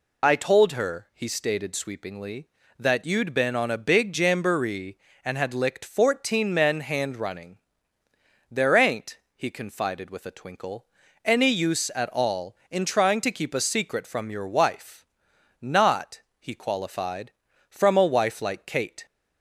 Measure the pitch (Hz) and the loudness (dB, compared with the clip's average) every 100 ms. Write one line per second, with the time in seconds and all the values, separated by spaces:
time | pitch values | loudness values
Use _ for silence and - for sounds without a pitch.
0 | _ _ 139 147 - 196 214 131 95 85 | _ _ 2 2 4 6 6 2 -6 -6
1 | _ _ 117 - 120 104 95 - - 98 | _ _ -8 -4 -2 -2 -4 -8 -10 -10
2 | 92 101 101 113 156 _ _ - 127 123 | -10 -10 -10 -10 -16 _ _ -4 0 0
3 | 151 208 190 131 123 123 117 113 113 190 | 0 -2 0 0 0 0 -2 -2 2 2
4 | 214 160 175 180 175 170 120 98 95 - | 2 0 2 2 0 0 0 -4 -8 -14
5 | _ _ 131 135 135 123 127 - - - | _ _ -8 -4 -2 0 -2 -2 -8 2
6 | 254 269 - 220 214 175 151 156 131 143 | 2 2 -2 -2 0 2 2 0 -4 -4
7 | 139 120 104 90 85 95 _ _ _ _ | -4 -4 -6 -6 -14 -20 _ _ _ _
8 | _ _ _ _ _ 120 131 196 247 117 | _ _ _ _ _ 0 4 6 4 0
9 | - - _ _ 123 - 107 - 101 92 | -10 -20 _ _ -10 -8 -12 -4 -4 -4
10 | 87 92 92 - 92 90 95 110 _ _ | -10 -10 -12 -14 -18 -12 -12 -12 _ _
11 | _ _ - 233 262 214 165 160 - 127 | _ _ 0 4 4 4 0 0 -4 -4
12 | 120 - 120 95 90 _ _ 185 185 - | -4 0 -2 -2 -8 _ _ -4 0 2
13 | 190 214 240 - 156 131 - 120 - 110 | 2 2 -2 -4 -4 -2 -2 -2 -4 -6
14 | - 120 110 104 95 123 147 - - - | -6 -8 -6 -8 -2 2 2 0 -20 -20
15 | _ _ _ _ _ _ 123 175 214 104 | _ _ _ _ _ _ 0 4 4 2
16 | - - _ _ - 113 - 98 95 - | -6 -18 _ _ -12 -8 -4 -4 -4 -6
17 | 90 92 113 _ _ _ _ - 202 190 | -6 -6 -12 _ _ _ _ 2 4 6
18 | 180 123 113 - 104 98 - 147 110 - | 4 4 2 -2 -6 -6 -4 -4 -4 -10
19 | - _ _ _ | -20 _ _ _